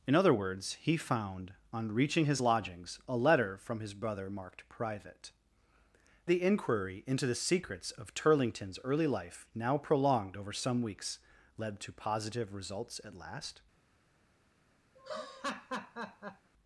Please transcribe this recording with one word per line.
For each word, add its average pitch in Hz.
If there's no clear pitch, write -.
In 131
other 180
words, 95
he 160
found, 95
on 113
reaching 147
his 139
lodgings, 95
a 127
letter 120
from 110
his 104
brother 101
marked 95
"private." 104
The 175
inquiry 110
into 131
the 120
secrets -
of -
Turlington's 117
early 151
life 92
now 117
prolonged 135
over 101
some 123
weeks -
led 107
to -
positive 107
results 98
at 107
last? 95